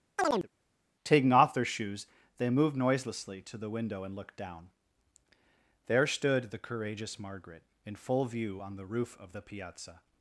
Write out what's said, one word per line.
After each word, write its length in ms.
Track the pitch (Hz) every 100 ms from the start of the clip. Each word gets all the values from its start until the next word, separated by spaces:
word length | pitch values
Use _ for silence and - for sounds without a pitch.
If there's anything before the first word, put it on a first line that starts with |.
| _ - 349 233 - _ _ _ _ _
Taking 300 | - 151 131
off 200 | 127 147
their 120 | 131
shoes 420 | 117 - 104 104 - _ _ _
they 120 | 123
moved 280 | 127 156 135
noiselessly 640 | 127 131 123 - - 95
to 160 | - 107
the 140 | 107
window 340 | 113 113 98
and 100 | 95
looked 220 | 98 95 -
down. 320 | 95 85 90 _ _ _ _ _ _ _ _ _ _ _ -
There 200 | 117 147
stood 440 | - 143 131 113
the 80 | 110
courageous 600 | - 120 107 107 110 -
Margaret 440 | 98 98 87 82 _ _
in 120 | - 101
full 300 | - 131 127
view 360 | 117 113 95
on 140 | 98
the 100 | 98
roof 320 | 95 117 117 -
of 120 | 95
the 100 | 104
piazza. 600 | - 104 90 - - 85 _ _